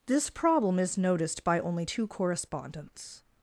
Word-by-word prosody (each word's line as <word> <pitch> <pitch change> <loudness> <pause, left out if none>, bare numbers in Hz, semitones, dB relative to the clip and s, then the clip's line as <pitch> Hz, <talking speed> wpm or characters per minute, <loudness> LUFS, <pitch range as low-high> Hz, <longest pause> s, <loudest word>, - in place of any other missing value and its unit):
This 285 +3 +2
problem 305 - +3
is 185 +2 0
noticed 180 -4 0
by 170 -1 +3
only 170 -1 -3
two 220 +7 -3
correspondents. 160 -6 -6
180 Hz, 140 wpm, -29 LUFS, 170-205 Hz, -, problem